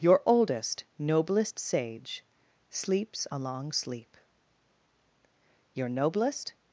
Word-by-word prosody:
your 180 +2 +8
oldest, 230 - +4
noblest 160 +8 +2
sage 115 -2 -3 0.5
Sleeps 195 +3 -1
a 140 - -5
long 135 +2 -6
sleep. 120 -5 -3 1.6
Your 130 -1 -3
noblest? 160 - 0
155 Hz, 90 wpm, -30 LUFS, 130-200 Hz, 1.6 s, your